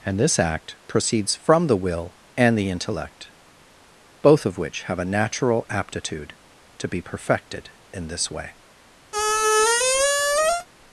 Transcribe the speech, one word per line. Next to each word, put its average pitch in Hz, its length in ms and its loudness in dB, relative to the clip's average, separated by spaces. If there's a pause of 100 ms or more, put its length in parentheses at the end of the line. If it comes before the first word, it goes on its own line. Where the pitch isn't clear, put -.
And 98 140 -2
this 147 200 2
act 82 380 -2 (100)
proceeds 107 480 0
from 165 320 4
the 120 100 4
will 87 400 -4 (200)
and 117 200 6
the 98 120 0
intellect, 82 640 -6 (880)
both 147 240 6
of 90 120 -2
which 82 260 -6
have 92 160 -4
a 90 60 -2
natural 107 640 0
aptitude - 640 -8 (440)
to - 80 -6
be 90 140 -6
perfected - 680 -6 (240)
in 85 140 -10
this 85 240 -6
way. 80 220 -10 (2500)